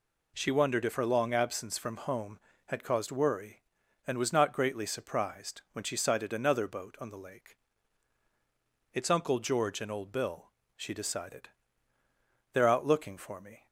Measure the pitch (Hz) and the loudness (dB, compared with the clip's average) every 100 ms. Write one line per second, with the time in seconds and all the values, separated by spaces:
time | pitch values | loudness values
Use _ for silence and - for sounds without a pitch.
0 | _ _ _ - - 135 143 123 113 - | _ _ _ -4 2 4 4 4 2 0
1 | 117 123 117 120 120 - 110 - 120 113 | 2 4 4 2 2 -2 -8 -6 -6 -6
2 | - 123 104 107 _ _ - 123 - 120 | -4 -4 -6 -14 _ _ -8 -8 0 -2
3 | 104 131 147 101 104 - _ _ _ _ | 0 2 2 2 -6 -20 _ _ _ _
4 | - 123 120 156 147 143 131 120 104 - | -6 -2 2 4 4 4 0 0 -6 -6
5 | - 127 98 92 - - _ 117 101 117 | -4 -2 -2 -6 -14 -16 _ -10 -6 -2
6 | - 113 107 113 139 127 101 101 95 - | 0 0 0 0 2 2 0 -6 -12 -14
7 | 117 98 95 95 - _ _ _ _ _ | -14 -12 -16 -18 -20 _ _ _ _ _
8 | _ _ _ _ _ _ _ _ _ - | _ _ _ _ _ _ _ _ _ -6
9 | - 170 170 123 110 127 104 101 104 104 | 0 0 2 0 2 0 0 -2 -6 -6
10 | 98 123 110 82 - _ _ _ - 107 | -4 -4 -4 -6 -18 _ _ _ -8 -6
11 | 104 98 90 - - _ _ _ _ _ | -4 -6 -8 -16 -20 _ _ _ _ _
12 | _ _ _ _ _ 131 120 127 143 151 | _ _ _ _ _ 4 6 4 4 2
13 | - 98 - 95 101 120 _ | 2 -14 -14 -14 -14 -20 _